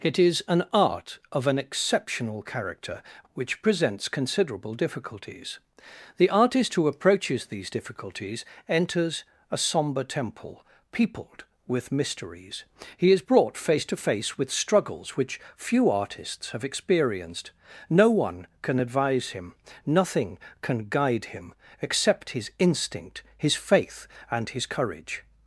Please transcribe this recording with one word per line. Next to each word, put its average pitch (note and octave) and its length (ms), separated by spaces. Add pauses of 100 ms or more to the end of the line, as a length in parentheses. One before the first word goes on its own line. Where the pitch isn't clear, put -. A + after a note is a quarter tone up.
It D#3+ 160
is F3 300
an F3 160 (100)
art C#3 460 (120)
of C3 140
an C#3 140
exceptional - 800
character, - 600 (320)
which - 260
presents D#3+ 480
considerable B2+ 640
difficulties. - 840 (580)
The F3+ 140
artist A#3+ 420
who D#3+ 140
approaches E3 580
these G2 240
difficulties - 800 (240)
enters E3+ 560 (260)
a D#3+ 60
sombre D3 480
temple, - 600 (280)
peopled - 500 (240)
with B2 240
mysteries. F#2+ 720 (340)
He F3+ 140
is F#3+ 100
brought A3 360
face - 300
to E3+ 100
face A2+ 400
with C#3 160
struggles G2 640
which - 240 (160)
few A#3 320
artists - 600
have A2+ 120
experienced. A#2+ 880 (380)
No G3 200
one G2 380 (140)
can B2+ 180
advise B2+ 520
him, F2+ 260 (280)
nothing D3+ 540 (240)
can A2 280
guide C3 440
him F2 220 (260)
except - 560
his G#2+ 220
instinct, - 640 (120)
his D3 200
faith - 500 (240)
and A#2 200
his - 180
courage. F2 560 (220)